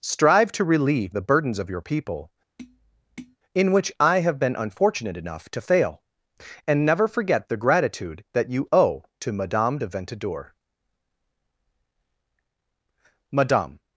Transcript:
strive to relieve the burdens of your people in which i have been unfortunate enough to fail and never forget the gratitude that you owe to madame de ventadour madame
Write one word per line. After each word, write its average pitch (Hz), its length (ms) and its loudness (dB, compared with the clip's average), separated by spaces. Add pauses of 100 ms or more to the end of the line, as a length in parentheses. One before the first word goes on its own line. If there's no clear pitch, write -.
strive 190 500 4
to - 100 -4
relieve 143 500 2
the 98 160 -6
burdens 135 300 2
of 92 100 -6
your 90 140 -6
people 85 500 -8 (1200)
in 190 180 2
which 196 280 2
i 170 220 4
have 160 180 -2
been 127 160 0
unfortunate 110 600 -2
enough 82 340 -10
to 120 120 -8
fail 147 420 0 (640)
and 147 200 2
never 170 200 2
forget 175 440 -2
the 110 100 -4
gratitude 117 720 0
that 120 160 0
you 127 240 -4
owe 135 320 2 (160)
to 113 140 -6
madame 107 440 -2
de 127 120 -6
ventadour 95 680 -10 (2750)
madame 127 480 0 (180)